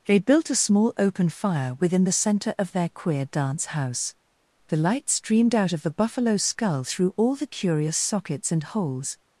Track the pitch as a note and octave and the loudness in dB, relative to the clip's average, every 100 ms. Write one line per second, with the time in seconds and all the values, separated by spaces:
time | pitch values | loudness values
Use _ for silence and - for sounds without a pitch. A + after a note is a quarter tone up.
0 | - G3+ G3 D4+ D#4+ C4 - G3+ A3 - | 4 4 6 4 4 -2 2 4 2 2
1 | G3 - F3 - G3+ D#3+ C3 B2+ F3+ F3+ | 0 2 0 0 -2 0 -2 0 2 4
2 | F#3 - G#3+ G#3 A3+ - F#3 F#3 E3+ - | 2 2 0 0 -2 -4 -4 -2 -4 -4
3 | F3+ C#3+ C#3 D#3 C3+ D#3 - D#3 C3 A#2+ | -2 -2 -2 -2 -2 -4 -4 -4 -4 -4
4 | - - _ _ _ _ _ D#3 E3 C4 | -8 -10 _ _ _ _ _ 0 2 0
5 | - - - A3 A#3 A3+ F#3 E3 E3 D3+ | -2 -4 2 4 4 2 0 -2 -4 -2
6 | A3+ - A#3 G#3 - - A3 C#3+ B2+ - | -2 0 0 0 -2 -2 -2 -2 -4 -2
7 | F#3 - A#3 C#4 D4 - F#3+ D#3 D3+ D#3+ | -2 2 0 0 -6 -4 0 0 0 -2
8 | - G3+ - C#3 - D#3+ D3 A3 D#3+ C3 | -2 -4 -4 -6 -2 -2 -2 -4 -4 -4
9 | C#3 - _ _ | -8 -12 _ _